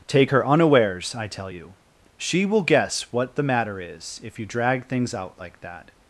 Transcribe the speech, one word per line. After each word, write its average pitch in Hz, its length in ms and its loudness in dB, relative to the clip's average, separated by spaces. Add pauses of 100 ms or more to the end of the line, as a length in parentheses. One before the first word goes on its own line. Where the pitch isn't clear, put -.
Take 135 240 4
her 123 180 2
unawares, 131 640 4
I 113 140 -8
tell 98 240 -12
you! 87 260 -16 (440)
She 185 260 0
will 208 160 2
guess 139 520 2
what 123 240 -2
the 147 60 -2
matter 117 380 -2
is 85 420 -14
if 113 160 -14
you 113 60 -8
drag 120 400 -2
things 123 300 -2
out 95 240 -10
like 87 240 -16
that." 87 280 -16 (200)